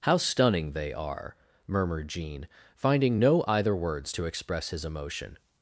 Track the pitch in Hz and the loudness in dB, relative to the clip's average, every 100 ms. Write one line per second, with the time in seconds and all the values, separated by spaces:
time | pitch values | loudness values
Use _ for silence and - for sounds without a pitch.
0 | - 139 - - 127 90 78 76 73 71 | 2 2 2 4 4 4 -2 -4 -6 -6
1 | 76 - - - _ _ - 98 90 80 | -6 -6 -10 -16 _ _ -2 0 0 -2
2 | 76 87 78 71 - - - _ 131 139 | -6 -8 -8 -10 -12 -18 -20 _ 2 4
3 | 131 113 123 165 - 107 104 95 85 73 | 4 6 6 6 4 2 2 0 -2 -4
4 | 69 - 82 - - 82 - 82 80 78 | -6 -4 -4 -6 -4 -4 -4 -6 -6 -6
5 | 73 - - - _ _ | -8 -8 -10 -16 _ _